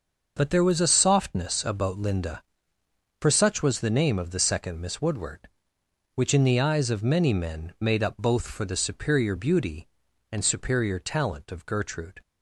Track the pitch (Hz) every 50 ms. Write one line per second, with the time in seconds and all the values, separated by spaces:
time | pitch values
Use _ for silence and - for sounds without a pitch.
0 | _ _ _ _ _ _ _ - 143 - - 180 175 180 180 160 180 160 - -
1 | - 190 196 196 - - - 90 - - - - - - 104 98 98 95 92 101
2 | 101 104 98 95 87 82 78 - _ _ _ _ _ _ _ _ _ _ _ _
3 | _ _ _ _ - 151 - - 208 214 - - - 139 120 - - 110 107 131
4 | 165 156 110 92 87 87 90 92 - - 98 87 - 95 85 82 87 90 - -
5 | 147 165 156 113 82 67 76 - - - _ _ _ _ _ _ _ _ _ _
6 | _ _ _ - 127 - - 139 135 127 123 123 135 151 156 151 135 117 120 101
7 | 104 123 151 175 175 143 104 92 85 82 80 80 82 87 - _ 110 110 110 107
8 | 107 98 - - 104 120 120 120 - - - - 110 90 92 - - - 101 -
9 | - 147 151 139 117 104 95 85 101 139 180 175 131 82 78 80 - _ _ _
10 | _ _ _ _ _ _ - 104 98 - - - - - 127 127 113 104 92 90
11 | _ - - 156 143 107 80 76 - - 92 82 - - 107 104 101 - - -
12 | 82 87 - - _ _ _ _